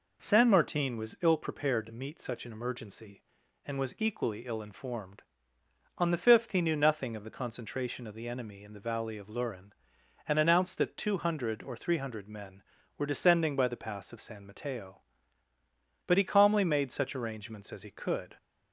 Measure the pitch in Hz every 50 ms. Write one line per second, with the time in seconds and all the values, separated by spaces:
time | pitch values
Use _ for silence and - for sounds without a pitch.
0 | _ _ _ _ - - 202 220 247 240 214 175 - - - 147 139 131 120 113
1 | 110 110 - _ - 165 165 156 - - 113 - - 139 127 113 107 110 113 117
2 | 131 139 139 - - - 123 - - 123 110 107 117 123 123 - 117 101 - -
3 | 117 101 101 _ _ _ _ _ _ _ _ _ _ - 139 135 135 120 - -
4 | 214 220 - - 143 117 104 107 123 127 113 110 107 107 107 - - 127 123 113
5 | 98 92 98 - _ _ _ _ _ _ _ _ _ _ _ _ _ _ _ -
6 | 175 170 175 170 - 240 240 226 - - - 185 170 165 160 147 147 151 151 -
7 | 135 120 113 107 101 107 - - 131 120 - - 117 - - 131 127 120 - -
8 | 123 110 104 110 117 120 123 131 117 104 101 98 104 104 107 104 104 117 113 113
9 | 117 113 110 104 98 101 107 120 123 117 98 92 95 104 _ _ _ _ _ _
10 | _ _ _ _ _ - 151 151 151 165 170 180 185 - - - 147 - _ -
11 | - 214 208 160 - 170 160 143 127 113 110 113 - 131 123 - - - 170 147
12 | 135 135 113 107 98 101 107 104 101 95 95 98 _ _ _ _ _ _ _ -
13 | 147 139 143 - - 180 175 170 165 156 143 135 127 120 123 - - 110 104 101
14 | - - - 107 - - 107 101 98 98 98 - - 147 131 117 98 95 95 _
15 | _ _ _ _ _ _ _ _ _ _ _ _ _ _ _ _ _ _ _ _
16 | _ - 180 185 190 - - 202 202 208 214 208 196 170 151 143 143 131 - -
17 | 135 - - 135 120 113 110 110 104 - 110 104 98 - 110 98 - 101 _ -
18 | - 190 160 107 90 90 - _ _ _ _ _ _ _